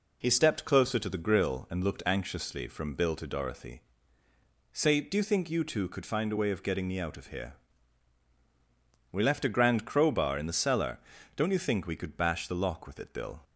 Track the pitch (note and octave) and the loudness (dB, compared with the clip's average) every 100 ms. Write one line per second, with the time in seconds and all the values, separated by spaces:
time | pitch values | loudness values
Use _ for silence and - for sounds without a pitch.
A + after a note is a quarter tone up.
0 | _ _ B2+ - D#3 D3+ - C#3 B2 A#2 | _ _ -2 4 4 2 4 6 6 0
1 | G2 F2 G2 G#2+ D#2+ C2 - F2+ F#2+ F#2+ | -2 -2 2 4 4 0 -4 0 0 0
2 | - F#2+ F#2 F2 - - A#1 - D#2 C#2 | 0 0 -2 -6 -6 -6 -8 -6 -6 0
3 | E2+ D#2 C#2+ C#2+ C2 - B1 A#1+ _ _ | 0 0 -4 -4 -4 -6 -14 -16 _ _
4 | _ _ _ _ _ _ _ - D3+ D3 | _ _ _ _ _ _ _ 0 2 2
5 | D3 G3+ G3+ G3 E3 E3 D#3 G#2+ F2+ - | 2 -2 2 0 0 -2 0 -2 -2 -4
6 | - A2 A2 G#2+ G#2 F#2+ - F#2+ F#2 F#2 | -4 -2 0 0 0 0 -2 -2 -2 -2
7 | E2 D2 - C2+ A#1+ - _ _ _ _ | -4 -6 -10 -10 -10 -14 _ _ _ _
8 | _ _ _ _ _ _ _ _ _ _ | _ _ _ _ _ _ _ _ _ _
9 | _ F#2+ A#2 D3 C3+ G#2+ A#2+ A#2 - C#3+ | _ 0 2 2 0 4 4 4 0 4
10 | D#3+ G2+ D2 C#2+ D#2+ - C#3 B2 C#2 A#1 | 4 4 0 0 -2 -2 0 0 0 -6
11 | - - - - E3+ F#3 - G#2+ F2 D#2+ | -16 -20 -16 -4 0 0 0 -2 -2 -6
12 | E2 - E2+ E2 - F2+ F#2+ E2+ - - | -6 0 0 0 -4 -2 -2 -2 -12 -14
13 | G1+ B1 A1 A1+ - | -12 -8 -8 -10 -18